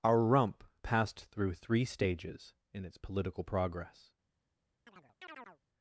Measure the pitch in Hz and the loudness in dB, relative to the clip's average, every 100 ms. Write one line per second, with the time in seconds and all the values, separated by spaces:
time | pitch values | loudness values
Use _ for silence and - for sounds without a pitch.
0 | 113 117 113 139 110 - - _ - 113 | 4 4 6 4 4 -2 -20 _ -2 0
1 | 110 - - - 98 87 - 113 127 - | 0 -6 -14 -2 -2 -2 0 0 0 0
2 | 98 87 90 - - _ _ 101 90 - | -2 -2 -8 -14 -18 _ _ -12 -12 -12
3 | - 98 92 92 90 98 92 87 85 - | -6 -4 -4 -6 -4 -2 -2 -4 -12 -18
4 | _ _ _ _ _ _ _ _ - 190 | _ _ _ _ _ _ _ _ -20 -20
5 | 175 _ 359 294 220 160 _ _ | _ _ -18 -18 -20 -20 _ _